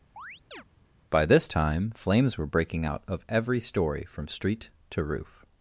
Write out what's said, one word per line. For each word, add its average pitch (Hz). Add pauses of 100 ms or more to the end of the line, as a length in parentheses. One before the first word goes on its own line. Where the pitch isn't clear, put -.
(1120)
By 78
this 127
time 82
flames 117
were 78
breaking 82
out 76
of 92
every 117
story 76
from 73
street - (200)
to -
roof. - (140)